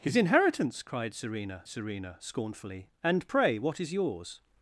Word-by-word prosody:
"His - - -1
inheritance!" 305 - +5
cried 115 -5 -5
Serena 105 -7 -7
Serena, 100 -6 -8
scornfully; 105 -5 -8 0.2
"and, 175 +1 +2
pray, 270 - +4
what 155 +6 -2
is 170 -2 -4
yours? 180 - -3
115 Hz, 145 wpm, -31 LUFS, -, 0.2 s, inheritance